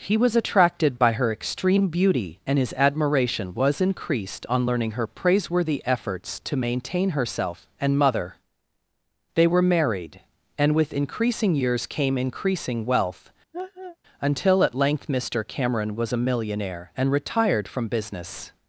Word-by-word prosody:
He 210 +3 +1
was 240 0 +3
attracted 175 - +3
by 120 -2 +5
her 115 0 0
extreme 190 - +1
beauty 155 - 0
and 140 +1 +2
his 130 -3 0
admiration 135 -8 +1
was 135 +6 +1
increased 155 - -2
on 125 0 +1
learning 120 -2 0
her 115 +1 -2
praiseworthy 175 - 0
efforts 115 -8 -3
to - - -3
maintain 125 +9 -1
herself 115 - -3
and 140 0 +2
mother. 120 - +1 1.0
They 165 - +6
were 175 +2 +4
married, 155 - 0 0.4
and 145 +1 +3
with 155 -1 +1
increasing 210 - 0
years 125 -4 0
came 135 -3 -1
increasing 130 - -2
wealth, 110 -7 -1 0.9
until 185 +7 +2
at - - -4
length 140 +1 0
Mister 125 -5 -2
Cameron 110 -5 -2
was 115 0 -3
a 125 - 0
millionaire 105 -8 -3
and 130 +1 0
retired 145 - +1
from 115 +2 -4
business. 105 -6 -6
130 Hz, 140 wpm, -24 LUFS, 115-165 Hz, 1.0 s, They